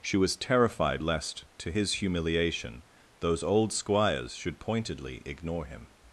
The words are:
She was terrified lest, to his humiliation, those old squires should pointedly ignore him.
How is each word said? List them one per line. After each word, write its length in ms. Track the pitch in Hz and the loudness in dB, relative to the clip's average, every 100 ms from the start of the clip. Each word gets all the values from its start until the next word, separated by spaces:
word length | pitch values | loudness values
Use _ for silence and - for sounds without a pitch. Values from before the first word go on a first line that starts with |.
She 160 | - 98 | 2 4
was 180 | 92 | 4
terrified 680 | - - 127 117 - 78 67 | 2 2 4 4 4 0 2
lest, 420 | 78 80 - - - - | 0 0 -2 -10 -16 -12
to 160 | 87 | -4
his 240 | 95 98 | -2 0
humiliation, 880 | - 98 87 82 82 85 - 58 58 - - - _ | 0 0 0 2 2 2 -2 -8 -14 -20 -20 -20 _
those 220 | 85 80 | 0 0
old 300 | 76 107 110 | 4 2 2
squires 640 | - - 101 104 71 60 | -2 2 4 4 0 -4
should 260 | - 87 71 | -6 -8 -6
pointedly 640 | - 113 113 73 65 62 | -4 -4 -4 -8 -8 -10
ignore 420 | - 71 80 85 69 | -10 -8 -6 -6 -6
him. 240 | 65 57 - - | -12 -18 -20 -20